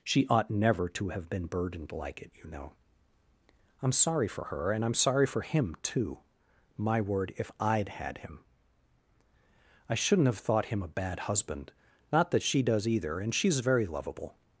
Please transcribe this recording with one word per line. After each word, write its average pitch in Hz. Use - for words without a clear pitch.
She -
ought 113
never 104
to 101
have 85
been 92
burdened 87
like 73
it, -
you 80
know. 71
I'm 127
sorry 147
for -
her, 78
and 110
I'm 120
sorry 139
for 117
him 104
too. 85
My 110
word, 98
if -
I'd 107
had -
him, -
I 117
shouldn't 160
have 117
thought 110
him 101
a 90
bad 92
husband! 76
Not 165
that 117
she -
does 113
either; 90
and 107
she's 170
very 123
lovable." 78